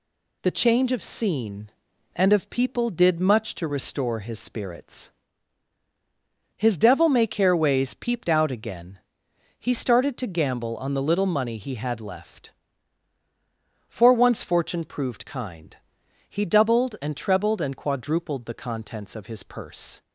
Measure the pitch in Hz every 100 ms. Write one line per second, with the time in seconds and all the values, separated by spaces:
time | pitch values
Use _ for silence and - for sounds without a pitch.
0 | _ _ _ _ 185 - 240 233 254 240
1 | - - 214 147 110 101 104 _ _ _
2 | _ - 190 202 - - 247 247 233 165
3 | 180 170 185 220 220 - 156 143 - -
4 | 127 113 104 113 - 110 98 85 _ -
5 | - _ _ _ _ _ _ _ _ _
6 | _ _ _ _ _ _ 220 170 220 262
7 | 330 254 226 - 190 175 151 135 135 -
8 | - 240 - 156 156 120 110 90 87 98
9 | _ _ _ _ _ _ - 240 - 240
10 | 269 - 233 170 139 123 113 113 135 135
11 | 139 175 196 156 123 113 139 117 123 117
12 | 104 87 - - - _ _ _ _ _
13 | _ _ _ _ _ _ _ _ _ -
14 | 240 240 247 233 - 175 165 170 156 -
15 | 131 113 - 139 101 82 80 - _ _
16 | _ _ _ - 190 208 214 233 254 -
17 | 151 147 - 190 208 214 139 135 147 139
18 | 131 165 - 135 120 113 127 113 110 110
19 | 101 110 98 110 - - 78 - - -
20 | _